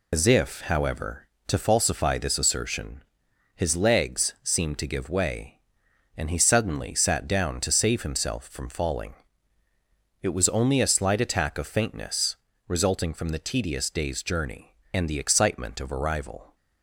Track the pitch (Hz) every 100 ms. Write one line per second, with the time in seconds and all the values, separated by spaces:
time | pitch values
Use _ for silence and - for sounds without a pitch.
0 | _ 78 90 123 71 - - 78 71 62
1 | 52 - _ _ - 98 - 113 - -
2 | 73 65 67 - 69 62 60 - 53 62
3 | _ _ _ _ _ - 87 85 107 113
4 | 67 65 - - - - 78 73 73 69
5 | 65 90 82 58 55 _ _ _ _ _
6 | _ - 80 85 - 120 104 73 55 -
7 | - 76 71 98 85 64 - - 110 117
8 | 76 65 65 55 - - 65 - 85 65
9 | 52 - _ _ _ _ _ _ _ _
10 | _ _ 98 82 90 107 123 139 101 -
11 | 95 104 - - 73 - 71 107 113 55
12 | 52 - - - _ _ - 87 95 95
13 | 85 80 82 78 - 131 92 65 - -
14 | 71 65 - 87 67 - - _ _ 98
15 | 82 73 - - 107 - 58 - 67 65
16 | 76 78 - - - _ _ _